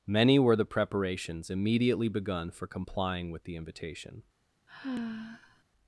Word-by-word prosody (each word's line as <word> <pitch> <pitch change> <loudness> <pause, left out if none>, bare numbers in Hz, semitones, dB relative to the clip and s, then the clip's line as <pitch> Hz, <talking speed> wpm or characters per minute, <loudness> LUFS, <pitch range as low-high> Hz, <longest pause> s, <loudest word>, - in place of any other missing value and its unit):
Many 115 +7 +7
were 120 -4 +7
the 110 -1 +1
preparations 95 -4 -3
immediately 115 +4 +2
begun 95 -5 -4
for - - -11
complying 95 -1 -5
with 80 -1 -11
the 90 - -10
invitation. 80 -1 -12
100 Hz, 110 wpm, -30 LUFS, 90-110 Hz, -, Many